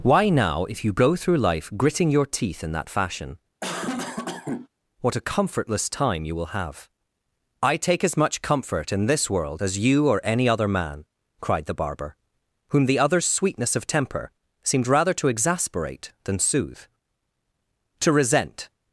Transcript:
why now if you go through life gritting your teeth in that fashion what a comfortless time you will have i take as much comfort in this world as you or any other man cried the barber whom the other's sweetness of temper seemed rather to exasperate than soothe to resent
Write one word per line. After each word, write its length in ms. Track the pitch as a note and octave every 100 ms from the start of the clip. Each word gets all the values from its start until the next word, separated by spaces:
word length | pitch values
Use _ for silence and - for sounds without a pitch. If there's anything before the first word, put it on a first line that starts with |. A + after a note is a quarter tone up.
why 260 | B2 D#3+ G#3
now 360 | D3+ F#2+ D2+
if 180 | F#2+ G#2+
you 100 | G#2+
go 220 | G2 B2+
through 300 | F3 - E3+
life 240 | G2+ D#2+ - G#2
gritting 320 | C3+ - E3
your 160 | C#3+
teeth 380 | C#3 - G#2 D#2+
in 80 | D#2+
that 180 | D#2+ -
fashion 480 | - F#2 - C#2 C#2 _ _ - - A#3 B3+ - - - - - - - _ _ _
what 140 | B2
a 60 | A2+
comfortless 680 | - - G3 - G#2 G#2 -
time 360 | - C#3 E2+
you 100 | D#2
will 240 | E2 E2+ G#2
have 300 | E2 C2+ - _ _ _ _ _ _ _
i 140 | B2+ D#3
take 260 | - F3
as 140 | F#3 -
much 260 | D3+ -
comfort 500 | - C#3+ - E2+ D2
in 140 | G2 G#2+
this 240 | A#2+ -
world 320 | F#2+ D2 D2+
as 160 | G2 G2
you 320 | A#2+ C#3+ D3
or 140 | G#2
any 240 | G#2 A2+ B2
other 180 | A2+ G#2+
man 380 | G2 D#2 D2 - _ _ _
cried 240 | - F2 D2+
the 100 | E2
barber 400 | D2+ D2 D2 - _ _ _ _ _
whom 180 | D3 C3
the 120 | C3+
other's 280 | C#3+ F3+ -
sweetness 500 | - F#3+ - A#2 A#2+
of 100 | -
temper 440 | D#3 C3 - - _ _ _
seemed 260 | - C3+ A#2+
rather 240 | C#3+ F3 F3
to 80 | C#3+
exasperate 840 | A2+ C#3 F3 - F2+ D2 C2+ - _ -
than 120 | G2
soothe 480 | - C#3+ D2+ B1 - _ _ _ _ _ _ _ _ _ _ _
to 120 | E3+
resent 580 | D3 B2 C#3 G2 - - _ _